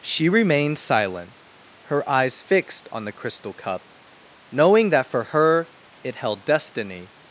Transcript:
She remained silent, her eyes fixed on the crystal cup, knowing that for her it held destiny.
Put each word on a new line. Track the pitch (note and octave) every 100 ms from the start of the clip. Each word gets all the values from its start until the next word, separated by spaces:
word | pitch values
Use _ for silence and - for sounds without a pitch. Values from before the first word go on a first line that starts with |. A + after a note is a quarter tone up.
She | - - E3
remained | G#3+ G#3 C#3+ D3 D3+
silent, | - A#2+ G2 F#2 F2 - - - - -
her | - C#3+ -
eyes | C3+ C3 -
fixed | - F#3+ - - -
on | A2+
the | G#2
crystal | - A#2+ - G#2
cup, | - A2 F#2 - - - - - - -
knowing | B2+ E3 G#3+ A3
that | D3
for | B2+ C3
her | - D#3 D#3+ E3 E3 - - -
it | C3
held | A#2 A#2 G2+
destiny. | - D3+ - C3 G2+ F2+ F2+ - -